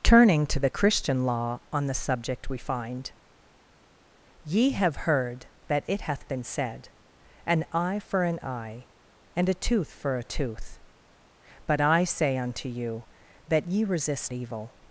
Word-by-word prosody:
Turning 220 -10 +9
to 140 - -1
the 135 -1 +3
Christian 135 -9 +3
law 120 -1 -1
on 145 -1 0
the 135 - -1
subject 130 -1 -3
we 130 - -4
find, 125 0 -5 1.3
"Ye 220 - +3
have 180 - +1
heard 125 -5 0 0.2
that 145 -1 +1
it 200 +1 -1
hath 145 -2 -5
been 130 -3 -4
said - - -3 0.6
an 165 -1 +2
eye 180 +5 0
for 195 -2 0
an 170 -1 -1
eye, 120 -2 -8 0.5
and 180 +1 +2
a 190 - +4
tooth 190 -1 0
for 135 -3 -3
a 120 - -5
tooth, 120 -3 -6 0.9
but 150 -1 +2
I 160 +4 +6
say 155 -6 +2
unto 125 +1 -4
you 120 -2 -6 0.4
that 155 +1 +2
ye 200 +5 +1
resist 150 - -1
evil." 115 -3 -8
140 Hz, 155 wpm, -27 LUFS, 125-170 Hz, 1.3 s, Turning